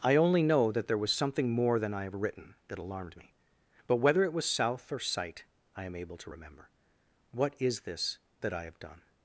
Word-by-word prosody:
I 130 Hz, +3 st, +6 dB
only 170 Hz, +3 st, +6 dB
know 155 Hz, -8 st, +5 dB
that 115 Hz, -1 st, -2 dB
there 110 Hz, -, +1 dB
was 105 Hz, 0 st, +1 dB
something 140 Hz, -3 st, 0 dB
more 120 Hz, 0 st, +3 dB
than 110 Hz, -2 st, -2 dB
I 100 Hz, -1 st, -5 dB
have 95 Hz, 0 st, -9 dB
written 100 Hz, +2 st, -6 dB
that -, -, -9 dB
alarmed 90 Hz, -2 st, -10 dB
me, 85 Hz, -, -24 dB, 0.5 s
but 125 Hz, -, +4 dB
whether 145 Hz, +10 st, +5 dB
it 180 Hz, -, -1 dB
was 165 Hz, -2 st, -2 dB
south 120 Hz, +2 st, 0 dB
or -, -, -4 dB
sight -, -, -4 dB, 0.3 s
I 95 Hz, -, -9 dB
am 90 Hz, -1 st, -9 dB
able 85 Hz, 0 st, -10 dB
to -, -, -14 dB
remember. -, -, -17 dB, 0.6 s
What 140 Hz, +4 st, 0 dB
is 125 Hz, -5 st, 0 dB
this -, -, -4 dB, 0.2 s
that -, -, -3 dB
I 85 Hz, -1 st, -6 dB
have 80 Hz, 0 st, -14 dB
done?" -, -, -17 dB
115 Hz, 220 wpm, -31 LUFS, 95-140 Hz, 0.6 s, I